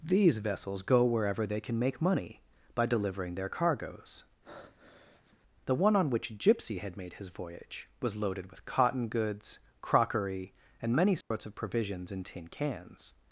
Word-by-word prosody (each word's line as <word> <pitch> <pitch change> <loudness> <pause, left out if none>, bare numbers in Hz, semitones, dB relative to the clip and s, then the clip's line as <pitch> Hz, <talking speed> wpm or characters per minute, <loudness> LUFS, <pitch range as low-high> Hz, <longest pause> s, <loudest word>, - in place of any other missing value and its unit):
These 175 - +6
vessels 100 -2 -2
go 125 +5 +6
wherever 110 -3 +2
they 105 +1 -3
can 120 -2 -3
make 130 +5 0
money 185 +3 +1 0.3
by 120 0 +2
delivering 100 -6 -1
their 95 +1 -3
cargoes. 170 +2 -1 1.4
The 130 - +2
one 205 +7 +5
on 175 -8 +4
which 115 -2 -2
Gypsy 190 - +4
had 95 0 -8
made 90 -2 -9
his 100 -2 -10
voyage 85 -1 -10
was 115 -4 -1
loaded 95 -3 -3
with - - -19
cotton 125 -2 +3
goods, 110 -2 -1 0.2
crockery 95 -2 +1 0.3
and 115 +1 0
many 185 +4 +5
sorts 110 -6 -2
of 105 -1 -11
provisions 100 -5 -3
in 95 -1 -5
tin 90 -2 -7
cans. 125 -4 -5
110 Hz, 160 wpm, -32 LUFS, 95-125 Hz, 1.4 s, These